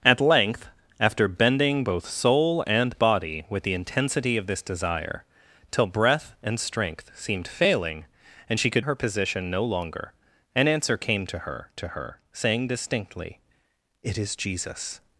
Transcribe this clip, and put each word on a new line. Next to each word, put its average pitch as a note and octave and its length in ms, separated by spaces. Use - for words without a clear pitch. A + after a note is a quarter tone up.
At B2 160
length, C#3 480
after G#2+ 280
bending C3+ 560
both F#2 260
soul D#3 560
and A#2 320
body E2+ 520
with G2 120
the F#2+ 140
intensity B2+ 600
of G2+ 120
this G2 160
desire, E2+ 640
till B2 160
breath A2+ 560
and A2+ 180
strength - 540
seemed F#2 340
failing, F2 580
and A2 100
she A#2 120
could A#2 160
her C#3 160
position G2 560
no F#2 120
longer, F2 500
an C3+ 120
answer D3+ 300
came G2+ 300
to E2+ 120
her - 380
to - 120
her, - 300
saying A#2+ 340
distinctly, A#2 760
'It G#2 160
is G#2 180
Jesus.' - 680